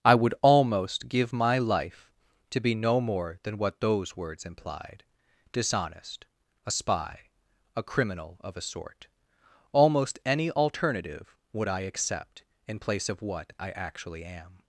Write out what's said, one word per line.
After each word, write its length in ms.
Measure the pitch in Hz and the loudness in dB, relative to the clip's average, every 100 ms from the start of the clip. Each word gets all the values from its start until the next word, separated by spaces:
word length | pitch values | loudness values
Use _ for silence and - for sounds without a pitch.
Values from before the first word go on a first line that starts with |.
"I 120 | 120 | 8
would 180 | 120 117 - | 8 6 6
almost 680 | 139 143 127 101 95 - 123 | 8 8 6 0 -2 -8 -2
give 220 | 123 117 | 0 0
my 280 | 120 117 127 | 0 2 2
life 500 | 117 92 73 - _ _ _ _ _ | 2 0 0 -12 _ _ _ _ _
to 100 | 131 | -2
be 140 | 117 | 0
no 260 | 110 117 123 | 0 2 2
more 400 | 117 95 85 87 | 0 -2 -4 -8
than 140 | 107 104 | -10 -2
what 240 | 101 - | -4 0
those 360 | 110 104 90 - | 0 2 -2 -8
words 280 | 82 80 | -10 -10
implied, 580 | 92 85 85 76 - - _ _ _ _ _ | -14 -12 -12 -12 -14 -18 _ _ _ _ _
dishonest, 760 | 123 113 107 82 82 - - - _ _ _ | -4 -2 -2 -4 -10 -18 -18 -20 _ _ _
a 60 | - | -8
spy, 500 | - - 90 - - _ _ _ _ _ - | -4 0 0 -2 -12 _ _ _ _ _ -8
a 80 | |
criminal 540 | - - 113 87 80 92 | -2 -2 0 -4 -12 -12
of 160 | 98 92 | -12 -10
a 60 | |
sort; 460 | - 85 80 - - _ _ _ _ _ _ | -10 -10 -12 -16 -20 _ _ _ _ _ _
almost 460 | 143 151 147 135 - | 6 6 6 0 -4
any 260 | 131 143 165 | 0 0 0
alternative 840 | - 147 - 165 107 76 73 - _ _ | 2 0 0 -2 -2 -6 -12 -14 _ _
would 160 | 107 101 | -4 -2
I 140 | 95 | -2
accept 600 | 95 - - 82 - - _ _ - | -4 -6 -4 -4 -8 -20 _ _ -12
in 120 | 107 | -8
place 300 | - 104 - | -4 -2 -4
of 120 | 98 | -6
what 300 | 104 87 - - | -6 -6 -8 -12
I 120 | 95 | -10
actually 520 | 95 90 - - 82 | -8 -10 -10 -12 -12
am. 340 | 85 87 90 92 | -12 -14 -16 -20